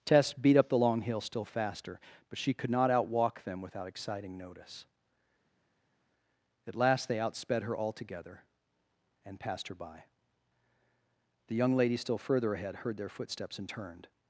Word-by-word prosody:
Tess 145 -2 +7
beat 140 +1 +7
up 135 0 +7
the 130 - +4
long 120 -1 +4
hill 115 -1 -3
still 110 0 -5
faster; 80 - -6 0.3
but - - -9
she 135 - +1
could 130 -1 -5
not 130 +1 +4
outwalk 115 -2 +2
them 95 -1 -7
without 90 0 -9
exciting 100 -1 -8
notice. 90 -1 -15 1.8
At - - -11
last 130 +1 +4
they 120 -3 -1
outsped 115 +1 -2
her 115 +3 -4
altogether, 110 0 -8 0.8
and - - -14
passed - - -6
her - - -10
by. - - -15 1.4
The - - -4
young 125 +2 +4
lady 120 -1 +4
still 120 -1 -2
further 115 -2 +1
ahead 95 0 -7
heard 115 -2 -6
their 100 -2 -7
footsteps - - -8
and 95 -2 -9
turned. 90 -4 -11
115 Hz, 160 wpm, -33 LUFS, 100-125 Hz, 1.8 s, Tess